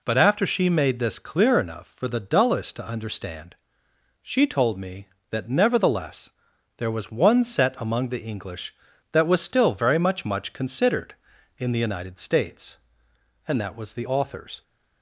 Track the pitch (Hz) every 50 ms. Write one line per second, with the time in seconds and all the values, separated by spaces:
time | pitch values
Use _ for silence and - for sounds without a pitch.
0 | _ - 117 123 156 202 208 - 202 - - - 185 180 175 160 143 135 123 113
1 | 120 113 - - _ - - 160 208 262 254 170 101 85 82 82 - - _ _
2 | - 120 110 117 101 - - 180 233 254 190 107 92 - - - 98 101 117 113
3 | 110 107 - - - 90 82 78 80 87 - _ _ _ _ _ _ _ _ _
4 | _ _ _ _ _ - - 254 285 285 - - 127 117 104 95 95 92 92 98
5 | 98 _ _ _ _ _ - 110 92 113 127 156 196 233 240 226 196 160 117 95
6 | 80 76 - - - - _ _ _ _ _ _ _ _ _ _ 120 117 110 113
7 | 101 - 113 110 151 208 240 247 233 - - - 131 131 - - 113 110 117 120
8 | 131 120 123 - 95 113 107 98 - 95 87 - - - _ _ _ _ _ _
9 | _ _ - 156 160 165 180 175 - - - 254 240 160 104 - 120 120 147 165
10 | 175 185 190 - - 107 101 95 - - _ - 131 127 - - 247 - 175 101
11 | - - - _ _ _ _ _ _ _ _ _ 127 123 120 117 117 107 101 87
12 | 90 95 95 - - - - 151 107 78 - - - - - _ _ _ _ _
13 | _ _ _ _ _ _ _ _ _ - 147 117 104 98 - - 110 - - 123
14 | 120 127 131 139 139 - - - - - - - _ _ _ _ _ _ _ _